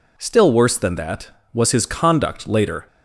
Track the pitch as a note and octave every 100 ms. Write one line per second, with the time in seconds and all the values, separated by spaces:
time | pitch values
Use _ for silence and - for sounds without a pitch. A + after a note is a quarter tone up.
0 | _ _ - A#3 F#3+ A#2 A#2+ - G2 E2
1 | D#2 G2+ - _ _ A#2 A#2 A#2+ - -
2 | E3 D#3+ F2 - - G2+ G2 E2 - _